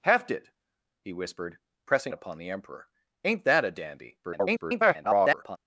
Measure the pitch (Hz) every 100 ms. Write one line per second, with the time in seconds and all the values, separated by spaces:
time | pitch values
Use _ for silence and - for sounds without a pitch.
0 | - 240 247 110 _ _ _ _ _ _
1 | 101 87 87 - 87 - _ _ - 139
2 | 139 - 98 80 87 98 101 69 - _
3 | _ _ 190 220 131 156 107 87 78 69
4 | 62 _ - 80 185 226 82 226 - -
5 | - 139 98 151 - 98